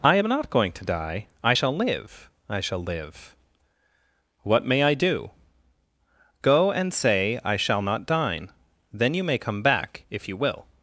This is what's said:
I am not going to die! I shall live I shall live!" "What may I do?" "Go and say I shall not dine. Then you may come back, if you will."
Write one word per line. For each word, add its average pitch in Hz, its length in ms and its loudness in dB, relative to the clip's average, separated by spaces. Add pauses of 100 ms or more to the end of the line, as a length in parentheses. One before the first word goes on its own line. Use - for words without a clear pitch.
I 208 120 6
am 202 120 2
not 269 220 -2
going 104 220 2
to - 140 -14
die! 85 420 -4 (160)
I 117 100 4
shall 131 240 0
live 165 540 -6 (200)
I 101 120 -4
shall 92 200 -4
live!" 82 540 -8 (1080)
"What 107 220 4
may 131 160 2
I 147 140 4
do?" 135 360 -2 (1080)
"Go 160 300 4
and 185 220 -2
say 107 500 2
I 104 140 0
shall 104 240 0
not 101 260 -2
dine. 98 460 -2 (400)
Then 117 200 0
you 185 120 -2
may 147 120 0
come 104 240 -4
back, 120 480 -2
if - 200 -10
you 95 80 -8
will." 131 300 -4 (160)